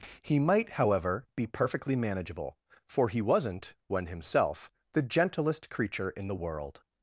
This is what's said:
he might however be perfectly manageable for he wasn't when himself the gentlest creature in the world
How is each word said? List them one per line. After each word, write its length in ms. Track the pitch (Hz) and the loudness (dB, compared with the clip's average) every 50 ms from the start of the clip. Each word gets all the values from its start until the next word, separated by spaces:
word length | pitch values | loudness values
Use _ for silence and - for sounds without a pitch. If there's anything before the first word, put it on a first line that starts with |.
| - - - - _ | -18 -20 -20 -20 _
he 160 | - 151 143 | 2 4 4
might 300 | 143 165 196 214 226 - | 6 4 4 2 2 0
however 560 | - - 127 104 101 92 80 90 92 113 131 _ _ | 0 2 4 4 4 4 2 0 0 -2 -4 _ _
be 100 | - 117 | -4 -4
perfectly 500 | 110 - - 120 123 - 127 - 139 135 | -4 0 0 0 0 0 -4 -2 -2 -2
manageable 600 | 127 117 107 98 95 87 - 85 85 76 65 - _ _ _ - _ _ | 0 0 0 -2 -2 -4 -6 -8 -8 -8 -8 -10 _ _ _ -20 _ _
for 200 | - - 139 127 107 | -4 2 2 2 2
he 120 | 95 113 | 2 0
wasn't 540 | 107 104 156 214 151 107 87 92 - - - _ _ | 2 4 2 2 2 -2 -6 -6 -10 -14 -20 _ _
when 220 | _ 98 92 90 | _ -2 -2 -2
himself 640 | 82 90 85 80 - - 143 101 73 73 - - - _ _ _ _ - | -4 -8 -10 -8 2 2 4 4 4 0 -8 -14 -20 _ _ _ _ -2
the 100 | 160 139 | -2 0
gentlest 680 | 117 - 160 175 185 - - 147 156 156 - - - | 2 2 2 2 2 0 -2 -2 -2 -2 -4 -8 -10
creature 400 | - - 110 98 - - 98 95 | -4 -4 -4 -2 -2 -4 -6 -6
in 180 | - - 98 | -6 -6 -6
the 80 | 98 | -6
world 500 | 98 90 85 85 80 76 73 71 - - _ _ _ _ | -4 -4 -4 -4 -4 -6 -8 -10 -12 -18 _ _ _ _